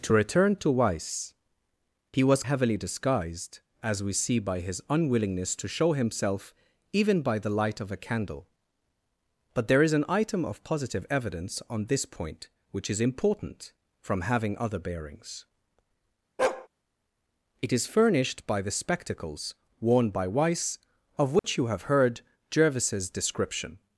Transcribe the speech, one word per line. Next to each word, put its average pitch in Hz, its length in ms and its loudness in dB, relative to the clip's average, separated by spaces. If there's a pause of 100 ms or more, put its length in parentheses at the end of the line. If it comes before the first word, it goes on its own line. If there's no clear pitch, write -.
"To - 100 2
return 175 440 4
to 160 140 0
Weiss. 113 640 0 (800)
He 131 120 4
was 135 180 6
heavily 127 340 2
disguised, 95 840 -4 (220)
as 104 220 -2
we 98 80 -2
see 117 280 0
by 98 200 -2
his 90 300 -6
unwillingness 113 680 0
to 98 120 -8
show 165 240 0
himself 113 600 -2 (380)
even 202 300 2
by 120 180 0
the 104 100 -2
light 107 300 0
of 104 120 -8
a 95 60 -6
candle. 90 520 -6 (1040)
But 117 140 -2
there 139 160 6
is 160 100 4
an 147 160 4
item 196 340 0
of - 200 -6
positive 135 460 -4
evidence 101 600 -4
on 107 160 -4
this 135 200 0
point - 440 -10 (220)
which 98 180 -6
is 101 100 -2
important 131 720 -2 (300)
from 95 200 -2
having 110 360 0
other 107 220 -4
bearings. 82 680 -10 (2250)
It 127 100 -2
is 123 160 0
furnished 214 580 2
by 101 160 0
the 98 100 -4
spectacles - 840 -6 (260)
worn 117 300 4
by 95 180 -2
Weiss, 156 500 -2 (400)
of 139 160 2
which - 220 2
you 117 120 2
have 104 160 -2
heard 131 360 4 (300)
Jervis's 127 600 2
description. - 720 -6 (180)